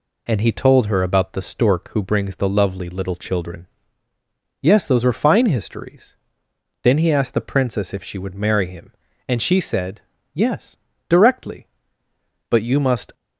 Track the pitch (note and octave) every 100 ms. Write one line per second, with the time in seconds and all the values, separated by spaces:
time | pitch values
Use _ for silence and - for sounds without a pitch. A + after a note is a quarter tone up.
0 | _ _ - G#2+ A2+ - C3+ C3+ G#2 G2
1 | F#2 F#2+ F#2 F#2+ - - A2+ F2+ - A2
2 | G2 G#2+ G2 - G2 G2+ G2+ F#2 F2 F#2
3 | F#2 F2 - F2+ E2+ F2 F2 _ _ _
4 | _ _ _ _ _ _ C#3+ G3+ - B2
5 | B2 - D3 F#3+ B3+ B2+ - - - C#3+
6 | - _ _ _ _ _ _ _ B2 C#3+
7 | E3 C#3+ C3+ B2+ - - B2+ - F#2+ G2
8 | - G2 F#2 F#2 G#2 G#2+ F2+ F2 - _
9 | _ _ - A#2+ - F#3 - G2+ F#2 G2
10 | _ _ _ D3 B3 A3 - _ _ _
11 | _ F3 A3 - - - _ _ _ _
12 | _ _ _ _ _ A#2 A#2 C#3 C3+ B2
13 | - _ _